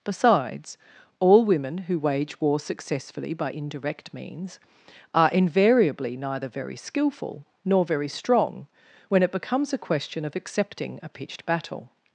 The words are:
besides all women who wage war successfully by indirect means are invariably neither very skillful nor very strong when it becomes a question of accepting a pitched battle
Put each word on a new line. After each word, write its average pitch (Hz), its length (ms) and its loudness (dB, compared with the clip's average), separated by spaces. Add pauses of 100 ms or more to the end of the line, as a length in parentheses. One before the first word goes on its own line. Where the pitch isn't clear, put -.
besides 156 720 0 (420)
all 202 260 8
women 160 340 0
who 175 200 -2
wage 143 420 -2
war 147 180 2
successfully 143 760 -8
by 151 160 -6
indirect 147 640 -8
means 139 480 -12 (520)
are 160 180 6
invariably 180 840 4
neither 135 320 -6
very 131 300 -8
skillful - 680 -4 (200)
nor 185 200 4
very 147 240 -2
strong 196 580 0 (420)
when 190 140 4
it 185 100 2
becomes 262 400 -2
a 269 60 -4
question - 460 -4
of 151 120 -6
accepting - 680 -6
a 160 60 -14
pitched - 380 -14
battle 156 440 -4 (240)